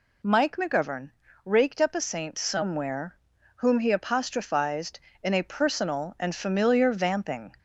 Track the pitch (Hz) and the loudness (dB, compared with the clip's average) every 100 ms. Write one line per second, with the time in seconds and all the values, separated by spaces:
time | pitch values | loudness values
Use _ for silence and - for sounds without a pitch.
0 | _ _ 202 214 302 - 359 208 147 135 | _ _ 2 4 2 0 0 0 0 -6
1 | 139 _ _ _ - 214 277 - 311 349 | -10 _ _ _ 2 4 4 2 0 0
2 | - 175 156 - - 185 202 151 139 135 | -4 -6 -6 -6 -4 -2 -2 -2 -2 -4
3 | 170 _ _ _ _ _ 247 240 226 196 | -8 _ _ _ _ _ 2 2 2 0
4 | - 240 254 240 - 147 147 147 165 - | 0 -2 -2 -6 -2 0 0 -4 -8 -14
5 | - _ 185 190 185 - 294 - 180 143 | -20 _ -2 0 -2 0 0 2 -2 -2
6 | 160 - 180 - 196 190 226 247 254 208 | -6 -6 -6 -4 -2 2 4 4 2 2
7 | 180 196 190 123 104 _ | 0 0 -4 -8 -10 _